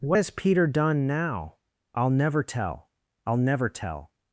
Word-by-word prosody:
"What 170 +9 +3
has 205 -3 +4
Peter 190 -3 +3
done 150 -1 +2
now?" 140 - -3 0.4
"I'll 120 +2 +1
never 150 +2 +2
tell! 110 -10 -6 0.4
I'll 115 +1 +1
never 130 -2 +2
tell!" - - -9
140 Hz, 155 wpm, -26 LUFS, 125-155 Hz, 0.4 s, has